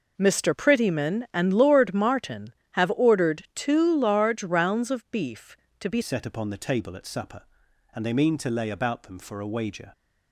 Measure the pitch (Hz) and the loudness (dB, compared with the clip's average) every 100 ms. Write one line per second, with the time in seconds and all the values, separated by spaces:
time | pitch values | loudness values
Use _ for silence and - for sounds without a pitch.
0 | _ - 196 - - 147 - 269 220 156 | _ 2 2 4 0 2 4 4 4 0
1 | 147 214 254 175 185 196 285 285 233 196 | -2 -4 -4 -2 2 4 6 6 4 2
2 | 214 262 - 110 110 _ _ - 180 - | 0 0 -4 -12 -12 _ _ 0 0 4
3 | 240 208 165 156 - - - 302 339 320 | 4 6 2 0 -8 -8 0 2 2 2
4 | 226 208 214 226 185 170 175 220 240 254 | 2 2 0 -2 -2 0 0 -2 -2 -6
5 | _ 226 139 110 - - _ _ - 240 | _ -6 -4 -8 -18 -20 _ _ -4 -4
6 | - 123 110 113 107 101 - 123 95 92 | -4 -6 -6 -6 -6 -6 -4 -4 -4 -14
7 | - 131 - - _ _ _ _ _ 120 | -10 -10 -10 -16 _ _ _ _ _ -8
8 | 113 120 156 156 135 117 110 98 123 117 | -4 0 2 0 -4 -4 -4 -2 -4 -4
9 | - 90 - 101 104 113 110 - - _ | -12 -18 -12 -10 -6 -6 -6 -8 -18 _
10 | _ _ _ | _ _ _